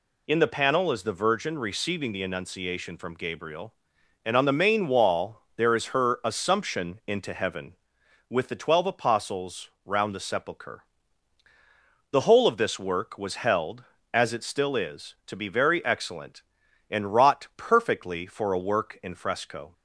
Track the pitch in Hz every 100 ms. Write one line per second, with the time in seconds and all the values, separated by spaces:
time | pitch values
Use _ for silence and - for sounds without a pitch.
0 | _ _ - 160 151 - 139 156 185 117
1 | 101 90 107 113 156 160 110 92 - 175
2 | 131 98 95 92 92 95 90 90 - 82
3 | 90 82 87 82 82 76 107 _ _ _
4 | _ _ 113 123 143 143 196 220 165 127
5 | 104 85 101 113 _ - 117 113 - 135
6 | 123 120 113 - - 202 - - 87 92
7 | - 101 95 87 95 82 69 _ _ _
8 | _ _ _ 120 123 117 - 170 185 -
9 | 131 107 - 98 92 - - _ - 101
10 | 104 95 - 101 - - - 57 _ _
11 | _ _ _ _ _ _ _ _ _ _
12 | _ 135 165 240 220 110 107 - 95 92
13 | 110 - 98 - 123 92 80 120 - _
14 | _ 117 120 117 - - 143 127 82 73
15 | - _ - 98 101 107 147 170 120 110
16 | - 85 69 - _ _ _ _ _ 107
17 | 101 110 139 135 - - - 233 226 113
18 | 90 85 90 - 104 92 92 104 - -
19 | 95 87 98 87 - 78 73 _